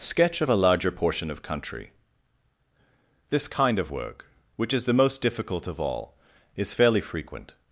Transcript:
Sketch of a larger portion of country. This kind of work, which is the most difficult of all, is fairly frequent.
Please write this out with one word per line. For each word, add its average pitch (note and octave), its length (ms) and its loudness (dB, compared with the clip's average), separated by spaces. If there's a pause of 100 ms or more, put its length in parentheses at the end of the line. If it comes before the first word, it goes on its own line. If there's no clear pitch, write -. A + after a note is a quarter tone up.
Sketch - 380 2
of D3 80 0
a A#2+ 80 4
larger F#2 360 4
portion E2 380 -2
of D2 120 -10
country. A#1 500 -10 (1400)
This D3 180 0
kind B2 300 0
of D2 140 -4
work, A#1+ 360 -10 (280)
which A#2 160 -4
is C3 120 -2
the A#2+ 100 2
most C3 300 4
difficult G#2 420 -2
of D#2+ 140 -8
all, B1 340 -4 (420)
is - 160 -2
fairly A#2 300 4
frequent. - 540 -12 (160)